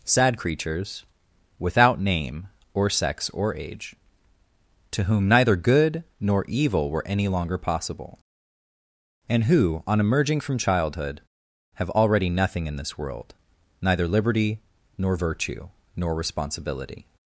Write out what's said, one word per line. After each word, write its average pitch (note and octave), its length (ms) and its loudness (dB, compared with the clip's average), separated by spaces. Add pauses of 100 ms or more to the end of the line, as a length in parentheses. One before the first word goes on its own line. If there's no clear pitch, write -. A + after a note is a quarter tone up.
Sad B2+ 340 2
creatures, D#2+ 680 -6 (540)
without A#2+ 400 4
name, E2 480 -2 (260)
or G2+ 160 0
sex, - 400 -4
or G2+ 260 -4
age, - 400 -12 (960)
to G#2+ 120 -2
whom G2 240 2
neither A#2+ 280 6
good D3+ 480 2 (160)
nor G2+ 260 2
evil G2+ 460 0
were D#2 160 -2
any G2+ 220 0
longer F2+ 300 -2
possible, D#2+ 600 -6 (1080)
and A#2 160 2
who, G#2 420 2
on G#2+ 140 2
emerging C#3 400 2
from C3+ 180 -4
childhood, D#2 600 -2 (540)
have F2 160 -4
already G#2 400 2
nothing F2+ 360 -2
in D2+ 100 -6
this C#2 220 -10
world, C2 360 -10 (480)
neither F2 260 2
liberty, G#2+ 520 2 (380)
nor F#2 180 0
virtue, D#2+ 540 -4 (280)
nor E2+ 200 0
responsibility. D2 920 -6 (200)